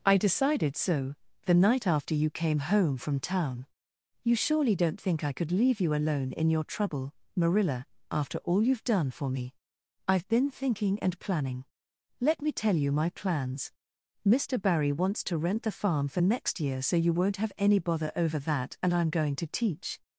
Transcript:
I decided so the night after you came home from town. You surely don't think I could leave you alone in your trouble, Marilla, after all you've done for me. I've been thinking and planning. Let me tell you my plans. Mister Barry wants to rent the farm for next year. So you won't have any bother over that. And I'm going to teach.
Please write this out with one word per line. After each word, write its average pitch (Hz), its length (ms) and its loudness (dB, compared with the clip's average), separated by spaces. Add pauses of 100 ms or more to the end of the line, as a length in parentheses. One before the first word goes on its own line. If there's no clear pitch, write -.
I 196 140 6
decided 208 580 0
so 139 380 -2 (300)
the 180 100 2
night 202 320 4
after 156 300 0
you 151 160 0
came 156 260 0
home 151 400 0
from 139 220 -4
town. 135 480 -4 (560)
You 233 120 2
surely 285 400 0
don't 165 240 0
think 170 240 -2
I 143 80 -2
could 156 200 -4
leave 233 280 2
you 160 140 2
alone 147 380 0
in 160 180 0
your 160 140 0
trouble, 139 500 -4 (220)
Marilla, 170 500 0 (240)
after 151 300 -2
all 185 240 0
you've 247 200 0
done 170 280 2
for 135 180 -4
me. 127 240 -4 (540)
I've 185 200 0
been 254 220 2
thinking 214 540 -2
and 185 160 -2
planning. 131 460 -4 (540)
Let 294 220 0
me 302 100 0
tell 208 240 0
you 143 160 2
my 151 200 0
plans. 143 600 -4 (540)
Mister 247 320 2
Barry 160 340 2
wants 180 340 -2
to 175 120 -2
rent 175 240 -2
the 214 100 -2
farm 151 360 0
for 175 140 -2
next 185 420 0
year. 135 200 -2
So 170 140 -2
you 170 160 2
won't 185 240 0
have 214 220 -4
any 202 200 4
bother 160 380 -2
over 160 240 0
that. 143 420 -2
And 180 120 2
I'm 165 160 2
going 151 260 0
to 165 100 -6
teach. - 540 -4 (200)